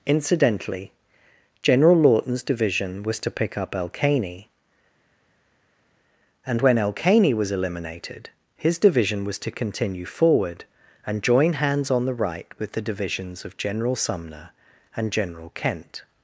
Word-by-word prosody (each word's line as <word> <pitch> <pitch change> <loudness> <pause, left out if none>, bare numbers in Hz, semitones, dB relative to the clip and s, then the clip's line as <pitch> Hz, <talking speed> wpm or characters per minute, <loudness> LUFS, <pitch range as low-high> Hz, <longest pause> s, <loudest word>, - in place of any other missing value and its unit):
Incidentally, 140 - +1 0.7
General 155 +8 +7
Lawton's 125 -5 +4
division 100 -6 -1
was 110 +1 -3
to - - -4
pick - - -4
up - - -5
El 90 -2 -3
Caney, 110 -8 -1 2.0
and 120 -2 -2
when 125 -1 +5
El 105 -2 0
Caney 185 - +4
was 105 -3 -1
eliminated, 85 -3 -6 0.3
his 165 +2 0
division 110 - +3
was 100 0 -5
to - - -6
continue 95 -5 -4
forward 155 - +1 0.4
and 105 -1 -4
join 140 +9 +4
hands 140 -1 0
on 125 -2 +1
the 130 -1 -2
right 95 -8 -4
with 105 -1 -7
the 110 - -3
divisions 95 -4 -5
of 95 - -12
General 115 +5 -2
Sumner 80 -9 -5 0.5
and 110 -2 -3
General 85 -6 -4
Kent. - - -6
110 Hz, 135 wpm, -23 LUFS, 95-130 Hz, 2.0 s, General